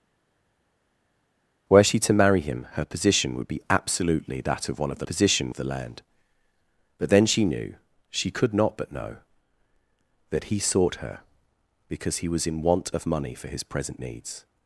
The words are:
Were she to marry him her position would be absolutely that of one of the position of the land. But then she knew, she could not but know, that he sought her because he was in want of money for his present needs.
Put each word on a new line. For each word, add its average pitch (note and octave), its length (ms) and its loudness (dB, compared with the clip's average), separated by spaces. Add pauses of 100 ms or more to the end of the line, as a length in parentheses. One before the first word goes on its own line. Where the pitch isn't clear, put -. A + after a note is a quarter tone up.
(1700)
Were G2+ 140 10
she A2 160 2
to - 140 2
marry G2 260 6
him B1+ 340 -6
her D2+ 120 -4
position E2 500 0
would B1+ 120 -8
be - 220 -8
absolutely E2 720 0
that - 280 -4
of C2+ 100 -8
one C#2+ 120 -4
of - 80 -10
the C#2 60 -8
position C#2 500 0
of A#1+ 80 -10
the B1+ 80 -6
land. B1+ 360 -8 (960)
But D2 140 -2
then G#2 160 8
she G#2+ 180 2
knew, A#1 300 -4 (340)
she - 220 -4
could A2 240 -2
not G#2 240 0
but - 140 -8
know, A1 240 -10 (1120)
that D#2 140 -2
he G#2 140 -2
sought F#2 380 2
her A1+ 240 -12 (680)
because - 320 -6
he F2 100 -4
was E2+ 180 -2
in D#2+ 160 -4
want F2 320 2
of E2 100 -6
money C#2+ 300 -4
for - 120 -14
his C2+ 160 -10
present - 360 -8
needs. A#1 480 -12 (180)